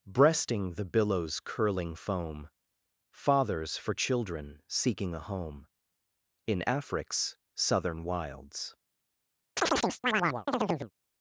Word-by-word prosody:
Breasting 120 - +5
the 105 +4 -4
billows' 95 -6 +1
curling 95 -6 -1
foam, 80 -4 -5 0.6
Fathers 135 - +2
for - - -2
children 85 - -1
seeking 90 -4 0
a 80 - -6
home 80 -7 -7 0.8
In - - +1
Afric's - - 0 0.2
Southern 85 -2 +1
Wilds. 70 -6 -5
90 Hz, 80 wpm, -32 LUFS, 80-105 Hz, 0.8 s, Breasting